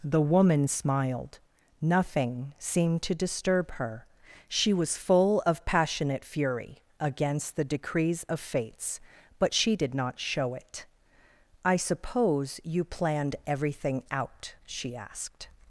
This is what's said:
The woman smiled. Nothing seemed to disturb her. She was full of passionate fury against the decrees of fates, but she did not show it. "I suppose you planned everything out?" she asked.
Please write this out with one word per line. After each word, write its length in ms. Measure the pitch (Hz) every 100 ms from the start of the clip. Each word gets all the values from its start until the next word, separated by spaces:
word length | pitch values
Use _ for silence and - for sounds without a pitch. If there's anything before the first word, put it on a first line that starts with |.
The 180 | 143 156
woman 460 | 147 180 190 151 139
smiled. 720 | - 147 135 131 127 131 - _ _ _ _
Nothing 720 | 156 180 180 151 123 123 135 -
seemed 440 | - 180 170 165
to 120 | -
disturb 560 | 175 185 - - 185 175
her. 360 | - 120 110 - _ - - _
She 260 | - 214
was 240 | 190 160 -
full 440 | - 180 190 208
of 180 | - 160
passionate 600 | - 180 160 - 143 135
fury 540 | - 156 139 123 - - _ _
against 560 | 151 131 - 147 -
the 80 | -
decrees 600 | 139 143 - 170 160 170
of 160 | - 165
fates, 600 | - 135 113 - - - - - - -
but 140 | 185
she 220 | - 226
did 180 | 214 139
not 260 | 135 127 -
show 360 | - - 127
it. 300 | 127 - - - _ _ _ _ _ _ _
"I 120 | 185
suppose 840 | 180 - 170 - 247 220 143 139 -
you 200 | 165 170
planned 520 | 165 - 170 151 143 -
everything 580 | - 143 147 143 143 131 -
out?" 460 | 135 127 - - -
she 300 | - - 127
asked. 540 | 120 101 - - _ - - -